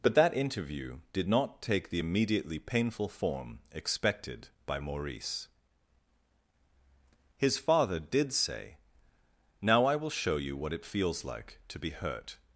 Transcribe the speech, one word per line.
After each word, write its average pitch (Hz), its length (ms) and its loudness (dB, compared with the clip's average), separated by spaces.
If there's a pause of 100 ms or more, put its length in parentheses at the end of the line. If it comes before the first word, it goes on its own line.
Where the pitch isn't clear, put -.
But 113 140 4
that 160 200 8
interview 73 640 -4 (140)
did 95 160 0
not 117 340 2
take 101 280 0
the 87 100 0
immediately 87 600 0
painful 117 500 -2
form 65 520 -4 (100)
expected - 760 -4 (180)
by 71 120 -2
Maurice. 71 720 -8 (1900)
His 139 200 2
father 131 420 2
did 131 340 0
say, - 440 -4 (840)
'Now 113 240 6
I 139 100 2
will 151 160 -4
show - 260 0
you 69 180 -4
what 76 180 -4
it 82 120 -6
feels 92 400 0
like 58 340 -10 (100)
to - 100 -12
be 80 120 -4
hurt.' 73 460 -8 (180)